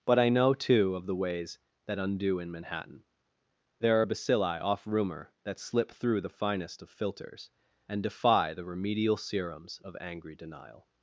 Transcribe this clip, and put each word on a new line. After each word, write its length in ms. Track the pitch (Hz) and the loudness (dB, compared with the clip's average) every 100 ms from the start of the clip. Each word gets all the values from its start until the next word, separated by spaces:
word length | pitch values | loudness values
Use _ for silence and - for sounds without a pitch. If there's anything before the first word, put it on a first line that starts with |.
But 140 | - 123 | 4 4
I 100 | 120 | 6
know, 240 | 123 131 | 6 4
too, 420 | 135 - 120 95 | 2 4 4 4
of 100 | 92 | 0
the 100 | 92 | -4
ways 440 | 92 90 87 85 - _ _ | -2 -2 -2 -6 -12 _ _
That 140 | - 98 | -8 -4
undo 400 | 98 98 98 92 | -2 0 0 0
in 120 | 87 | -4
Manhattan. 520 | 85 - 82 85 - _ _ _ _ _ _ _ _ | -10 -8 -8 -10 -18 _ _ _ _ _ _ _ _
There 220 | 113 110 | 2 4
are 60 | |
bacilli 560 | 107 110 - 120 90 82 | 2 -2 0 2 2 0
off 240 | 90 101 | -2 -2
rumor 460 | 107 107 98 78 73 _ | 0 0 0 -4 -14 _
That 140 | 104 95 | -10 -8
slip 320 | - 120 113 | -2 0 0
through 300 | - 123 107 | -2 0 0
the 80 | 90 | -2
finest 520 | _ 104 101 82 - | _ -2 -2 -6 -12
of 80 | - | -20
filters 600 | _ 104 - - - - _ _ _ - | _ -6 -6 -14 -16 -20 _ _ _ -8
And 160 | 101 | -4
defy 500 | 98 - 120 107 80 | -4 2 4 6 4
the 120 | 80 | -4
remedial 520 | 87 90 101 107 110 107 | -8 -4 -2 0 2 2
serums 640 | - 101 87 76 85 - | 0 -4 -4 -8 -14 -16
Of 120 | 98 82 | -16 -12
angry 340 | 87 85 80 | -10 -10 -14
denial. 500 | 78 82 73 64 55 _ _ | -14 -14 -16 -18 -20 _ _